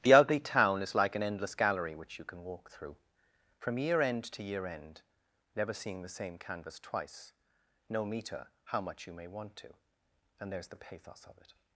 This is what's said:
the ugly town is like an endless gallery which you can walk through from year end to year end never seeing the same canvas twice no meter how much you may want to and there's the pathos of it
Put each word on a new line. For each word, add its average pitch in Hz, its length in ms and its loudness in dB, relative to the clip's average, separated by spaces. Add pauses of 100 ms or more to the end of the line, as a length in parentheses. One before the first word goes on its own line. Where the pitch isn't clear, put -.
the 127 100 12
ugly 143 260 10
town 101 420 4
is 98 140 -6
like 101 200 4
an 104 80 0
endless 101 320 -4
gallery 92 400 2
which 80 220 -14
you 82 80 -14
can 87 180 -14
walk 90 280 -10
through 73 240 -12 (640)
from 120 180 -4
year 156 240 0
end 120 240 0
to - 180 -12
year 98 220 -4
end 78 380 -12 (520)
never 107 180 0
seeing 92 280 -8
the 90 80 -10
same 90 280 -8
canvas 85 420 -10
twice - 540 -8 (540)
no 110 180 -2
meter 104 420 -8 (180)
how - 160 -2
much 87 240 -10
you 90 80 -14
may 85 140 -12
want 104 300 -10
to - 160 -18 (680)
and 101 100 -6
there's 92 160 -6
the - 80 -14
pathos - 540 -18
of - 80 -20
it - 160 -20 (220)